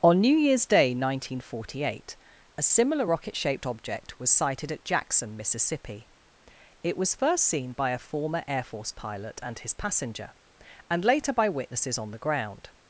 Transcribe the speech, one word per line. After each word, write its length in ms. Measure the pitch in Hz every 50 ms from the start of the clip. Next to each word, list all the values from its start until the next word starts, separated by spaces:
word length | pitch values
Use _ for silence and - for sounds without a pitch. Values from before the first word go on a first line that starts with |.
| -
On 160 | 170 175 185
New 160 | 208 254 294
Year's 300 | 320 302 285 269 240 -
Day, 300 | - 214 175 143 127 123
nineteen 440 | 123 131 131 135 131 - - 131 127
forty 340 | - - - 113 110 - -
eight, 420 | 131 147 127 101 - - - - - _ - - - - _ _
a 60 | - -
similar 420 | - - - 240 269 311 294
rocket 320 | 240 175 165 156 - 214 -
shaped 320 | - - 147 139 - -
object 540 | 131 120 113 - - 104 - - - - -
was 100 | 127 120
sighted 420 | - - 160 139 135 - - 143
at 140 | 151 - _
Jackson, 500 | - 180 156 - - - - 123 107 107
Mississippi. 720 | 110 110 - - 117 - - 160 139 - - 104 107 110 _ - _ _ _ _ _ _ - - - - - _ _ -
It 160 | 175 - -
was 160 | 185 - -
first 300 | - 262 294 359 349 -
seen 260 | - - 147 127 127
by 180 | 123 - 135 127
a 100 | 127 120
former 440 | - - - 147 147 156 160 165 -
Air 160 | - 139 131
Force 300 | 120 - - 104 107 -
pilot 480 | - - - 107 104 98 101 110 - -
and 160 | - 127 117 -
his 140 | - 113 -
passenger, 600 | - - 208 - - 139 117 110 - - - - _ _ _ _ _ - - - - - _
and 160 | 170 175 180
later 260 | 226 269 302 - -
by 160 | 262 - 214
witnesses 500 | 208 165 139 120 - 123 - - 131 120
on 140 | 123 110 107
the 60 | 104
ground. 500 | 113 - 151 151 139 110 104 98 - - - - _ _